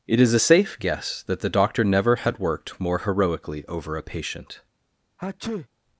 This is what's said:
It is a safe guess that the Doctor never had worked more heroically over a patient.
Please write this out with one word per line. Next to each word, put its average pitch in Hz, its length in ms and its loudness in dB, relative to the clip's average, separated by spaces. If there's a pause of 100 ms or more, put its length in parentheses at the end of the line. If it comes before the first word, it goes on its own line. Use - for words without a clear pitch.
It 113 120 2
is 120 140 6
a 117 60 4
safe 175 420 4
guess - 480 -4
that 92 140 -4
the 104 80 -2
Doctor 101 340 2
never 101 340 4
had - 220 -4
worked 85 400 -4
more 90 200 -2
heroically 85 680 -2
over 78 300 -6
a 78 60 -8
patient. - 580 -10 (1400)